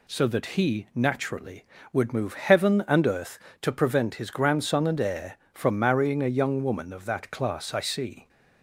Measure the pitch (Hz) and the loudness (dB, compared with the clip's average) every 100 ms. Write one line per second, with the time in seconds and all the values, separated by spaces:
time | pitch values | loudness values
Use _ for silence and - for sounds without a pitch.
0 | _ - 131 110 - - 180 107 - 120 | _ -2 0 0 -2 0 0 0 -6 0
1 | 135 135 - - - 92 _ - - 135 | 0 0 -8 -10 -12 -18 _ -20 -4 0
2 | 117 113 101 - - 190 196 202 185 151 | 0 -2 -4 -6 6 6 6 2 4 4
3 | 139 92 87 - - - - 127 139 139 | 4 0 -8 -14 -20 -6 -6 0 2 2
4 | 113 - 110 - 139 151 - 147 160 160 | 0 -4 -10 0 2 2 0 0 0 0
5 | 104 85 92 - _ - 131 104 120 131 | -2 -4 -10 -16 _ -2 0 2 2 4
6 | 143 143 131 127 135 135 135 98 85 92 | 2 0 0 0 0 0 -2 -4 -6 -10
7 | 98 104 - - 127 82 - 107 - - | -6 -6 -8 -4 -4 -4 -6 -6 -4 -6
8 | 117 - _ _ _ _ | -6 -10 _ _ _ _